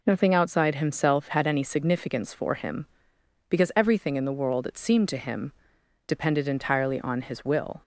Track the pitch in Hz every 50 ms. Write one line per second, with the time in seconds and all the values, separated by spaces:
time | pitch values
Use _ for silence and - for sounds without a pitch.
0 | _ - 196 180 208 190 185 180 175 170 - 175 156 151 147 139 156 151 143 -
1 | - 147 139 143 - - - 151 147 151 147 139 139 - - 147 143 165 175 -
2 | - - - 120 113 - - - - 76 - - - 78 76 - 151 _ _ _
3 | _ _ _ _ _ _ _ _ _ _ - 170 180 - - 214 214 220 226 202
4 | - 156 139 135 131 139 139 139 139 127 127 127 123 - _ - - - 233 226
5 | 208 - 143 131 - 127 113 104 117 143 _ _ _ _ _ _ _ _ _ _
6 | _ - 151 - - 156 151 147 139 143 139 131 - - 139 135 135 135 135 -
7 | - 131 123 123 - - 123 - - 131 147 143 - - - - _